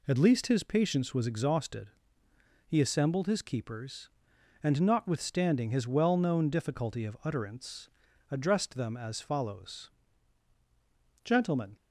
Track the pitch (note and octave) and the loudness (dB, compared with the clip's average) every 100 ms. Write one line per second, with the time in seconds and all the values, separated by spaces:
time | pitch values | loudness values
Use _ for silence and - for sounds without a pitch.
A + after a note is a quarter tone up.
0 | - B2+ F#3+ B3 - A3+ - G#3+ A3 C#3 | 0 4 6 6 4 0 2 0 2 0
1 | B2+ C3 A#2+ A2 C3+ D#3+ - G#2+ G2+ _ | 0 -2 -2 -2 0 0 -2 -12 -14 _
2 | _ _ _ _ _ _ _ D#3 C3 - | _ _ _ _ _ _ _ 2 2 2
3 | D3 F#3 F#3 G#3+ - A#2+ - A2 C3+ - | 2 2 0 -2 -2 -6 -6 -12 -12 -16
4 | - _ _ _ _ _ D3+ C#3+ F#3+ A3+ | -20 _ _ _ _ _ 0 4 4 2
5 | - D#3+ - - F3+ C3+ A2+ C3 A#2+ C3+ | 2 -4 -2 0 2 0 0 -2 0 2
6 | E3+ F3+ F3 E3+ D#3 D#3+ - - A#2 A#2 | 4 4 2 2 2 0 -4 -4 -6 -4
7 | A2 G#2 D#3 D3 G2+ A#2 - - - _ | -6 -6 -6 -4 -6 -10 -14 -16 -18 _
8 | _ _ _ C#3 D3+ G3 - B2+ A#2 A#2+ | _ _ _ -4 0 0 -2 -6 -6 -6
9 | A2+ A2 - D3 A2+ G2 F#2 - - _ | -8 -10 -4 -4 -4 -8 -14 -16 -18 _
10 | _ _ _ _ _ _ _ _ _ _ | _ _ _ _ _ _ _ _ _ _
11 | _ _ - A#3+ A3+ C#3 G2+ G#2 _ | _ _ 2 2 4 -2 -2 -14 _